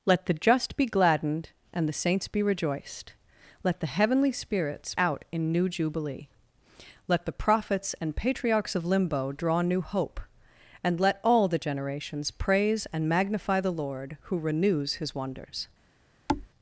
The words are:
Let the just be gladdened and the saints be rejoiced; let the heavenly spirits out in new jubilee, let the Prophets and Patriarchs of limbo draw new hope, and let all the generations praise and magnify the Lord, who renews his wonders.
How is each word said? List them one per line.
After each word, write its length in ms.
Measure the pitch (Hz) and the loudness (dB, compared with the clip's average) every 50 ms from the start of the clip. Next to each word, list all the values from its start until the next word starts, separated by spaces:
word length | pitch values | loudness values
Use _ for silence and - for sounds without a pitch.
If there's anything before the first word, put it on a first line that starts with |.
| _ | _
Let 180 | 196 185 175 _ | 4 2 4 _
the 80 | - 165 | -2 -2
just 440 | 156 - - 180 180 - - - | 2 4 4 4 4 2 -4 0
be 100 | - 277 | 0 0
gladdened 600 | 226 - 190 185 170 156 151 - 147 151 165 160 - _ _ _ _ | 2 4 4 6 6 4 4 2 -2 -2 -2 -4 -10 _ _ _ _
and 160 | - 180 160 | -2 -2 0
the 60 | 156 151 | 0 -2
saints 340 | - - 175 180 196 - | 0 0 0 0 0 -2
be 140 | - - 208 | -2 -2 0
rejoiced; 720 | 208 202 196 175 170 147 139 - - - - - - - - _ _ _ _ _ - - - _ - | 2 2 0 0 0 -2 -2 -4 -8 -14 -16 -16 -16 -18 -20 _ _ _ _ _ -20 -20 -20 _ -2
let 180 | 185 170 _ | -2 0 _
the 60 | - | -4
heavenly 440 | 135 131 170 208 220 254 269 277 277 | -4 2 2 2 4 4 4 2 2
spirits 640 | 240 - - - 214 190 165 143 - - - - - | 0 -2 -6 -4 -2 -2 0 -2 -4 -8 -10 -8 -2
out 280 | - 180 170 143 - - _ | 0 0 0 0 -4 -8 _
in 180 | - 165 160 160 | -4 -2 0 0
new 180 | 165 170 180 | 2 2 0
jubilee, 640 | 185 175 - 160 156 151 165 151 147 131 - 143 _ _ _ _ _ _ _ _ _ - - - - - - _ | 0 -2 -2 -4 -2 -2 -4 -6 -6 -8 -10 -14 _ _ _ _ _ _ _ _ _ -20 -20 -20 -20 -20 -18 _
let 180 | - 180 170 - | 0 0 0 0
the 60 | - | -6
Prophets 640 | - - - - 214 220 - - 202 190 - - - - | -6 -2 2 2 2 2 2 -2 -2 -2 -2 -8 -8 -4
and 160 | 160 156 151 | -4 -4 -2
Patriarchs 600 | - - 254 269 - - 233 220 214 202 - - | 0 -2 -2 -2 0 0 2 2 2 0 -2 -4
of 100 | 185 165 | -4 0
limbo 460 | 170 190 196 190 165 151 139 131 135 | 2 2 2 2 2 0 -2 -2 -4
draw 300 | 139 - 170 165 165 170 | -4 -2 0 2 2 2
new 200 | 175 175 180 185 | 2 2 0 -2
hope, 380 | 165 - - 196 151 - - - - _ _ _ _ - _ - - - - - - | -2 -2 -2 -2 -2 -2 -6 -12 -12 _ _ _ _ -20 _ -20 -20 -20 -18 -4 -2
and 160 | 180 175 165 | -2 0 4
let 200 | 190 196 - - - | 2 2 2 2 2
all 240 | 226 240 233 202 | 4 4 4 4
the 100 | 180 165 | 2 0
generations 720 | 156 - 151 139 139 139 139 139 143 - - - 147 147 - | 0 -2 -2 -4 -4 -4 -4 -6 -6 -8 -8 -8 -6 -6 -6
praise 560 | - _ - - 190 196 208 214 220 214 - - | -6 _ 0 2 2 2 4 2 0 -2 -4 -4
and 160 | - 160 160 | -4 -2 0
magnify 520 | 156 165 180 196 196 214 202 - - 196 190 | 2 2 2 2 0 -2 -4 -2 0 0 0
the 120 | 185 190 | 0 0
Lord, 460 | 175 160 147 139 135 131 135 139 156 - - | -2 -2 -4 -6 -6 -8 -8 -10 -12 -16 -6
who 160 | - 190 170 | -4 -4 -2
renews 560 | 156 156 151 156 185 208 185 147 143 143 - | 0 0 0 2 2 2 2 2 0 -4 -4
his 200 | - 165 - - | -6 -6 -6 -6
wonders. 540 | 139 131 135 131 - - - - - - - _ _ _ _ _ _ _ _ _ _ _ - - - - - _ _ | -6 -6 -6 -8 -10 -12 -12 -10 -12 -12 -12 _ _ _ _ _ _ _ _ _ _ _ -4 -4 -4 -4 -16 _ _